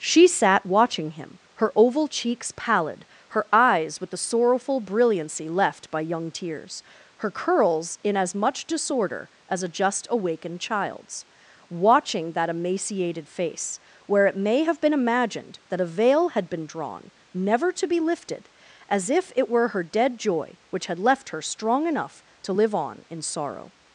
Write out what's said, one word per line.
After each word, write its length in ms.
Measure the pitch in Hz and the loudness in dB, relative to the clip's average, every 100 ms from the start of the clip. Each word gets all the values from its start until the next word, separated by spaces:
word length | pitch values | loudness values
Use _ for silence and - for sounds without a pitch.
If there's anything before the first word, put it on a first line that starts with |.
She 220 | - 320 | 4 8
sat 400 | 349 - 202 196 | 8 8 4 4
watching 460 | 185 196 240 - 156 | 4 2 4 0 -8
him, 260 | 156 - - _ - | -10 -16 -18 _ -4
her 140 | 220 | 0
oval 320 | - 247 262 311 | 6 6 4 -2
cheeks 440 | - 233 240 - | -2 -4 -6 -8
pallid, 500 | - - 208 156 - - - _ | -8 0 0 0 -8 -18 -20 _
her 160 | 220 - | -4 4
eyes 480 | 220 247 180 156 - | 6 6 4 0 -8
with 80 | 185 | -10
the 80 | 180 | -8
sorrowful 640 | - 233 240 247 - 269 | -2 2 2 2 0 -4
brilliancy 680 | 190 208 247 190 156 - 120 | -2 2 2 2 -4 -8 -4
left 440 | 175 175 - - | 0 0 0 -8
by 100 | 156 | -6
young 300 | 160 165 165 | -4 -4 -6
tears, 500 | - 175 151 - - - - - _ | -8 -8 -10 -12 -16 -18 -20 -20 _
her 120 | 214 | -8
curls 720 | - - 359 202 160 170 - | -4 0 2 2 2 -4 -6
in 140 | 208 196 | -2 0
as 160 | 185 | -2
much 320 | 202 220 294 | 0 -2 -2
disorder 640 | - 330 - 269 180 98 - _ _ | -6 -6 -2 -2 -2 -6 -12 _ _
as 140 | 185 | -6
a 80 | 180 | -6
just 380 | 156 196 196 - | -2 -2 -2 -4
awakened 500 | 240 180 160 170 175 | -2 -2 -4 -8 -10
child's, 640 | - 214 160 - - - - _ _ - _ | -6 -4 -4 -8 -16 -18 -18 _ _ -20 _
watching 640 | 170 202 269 - 196 165 | 2 6 6 4 -6 -4
that 180 | 165 165 | -2 -2
emaciated 800 | 165 175 190 - 196 175 165 147 | -2 -2 -4 -4 -4 -4 -6 -10
face, 480 | - 170 - - - - - - | -6 -6 -6 -10 -12 -18 -20 0
where 180 | 202 | 4
it 100 | 196 | 4
may 280 | 196 202 254 | 2 0 2
have 200 | 320 311 | 0 0
been 120 | 302 | 2
imagined 680 | 302 240 247 233 156 - - _ | 2 2 0 0 -4 -14 -20 _
that 120 | 180 | -4
a 60 | 175 | -4
veil 420 | 165 240 285 349 | 2 4 4 2
had 200 | 233 175 | -2 -4
been 160 | 170 | -8
drawn 460 | 156 160 139 92 - _ _ | -8 -8 -10 -10 -16 _ _
never 380 | 185 190 240 349 | -4 0 2 0
to 140 | - 311 | -2 -2
be 120 | 339 | 0
lifted, 500 | 320 339 - - - _ - - - | 0 -4 -6 -12 -12 _ -20 -20 -4
as 220 | 202 185 | -4 2
if 220 | 320 - | 0 0
it 140 | - 262 | -2 0
were 200 | 233 233 | 2 0
her 160 | 202 | -2
dead 360 | 175 214 262 240 | -2 0 0 0
joy 380 | 214 165 - - _ | -2 -2 -4 -14 _
which 160 | 185 | -8
had 140 | - 170 | -6 0
left 300 | 214 269 - | 2 0 -2
her 120 | 160 | -10
strong 460 | - - 220 254 330 | -10 -6 -2 0 0
enough 360 | 269 127 - _ _ | -2 -6 -12 _ _
to 100 | - | -4
live 220 | 190 220 | 0 0
on 320 | 202 143 107 - | 0 -4 -10 -14
in 120 | 165 | -10
sorrow. 500 | - 165 143 98 - _ _ | -8 -6 -8 -8 -14 _ _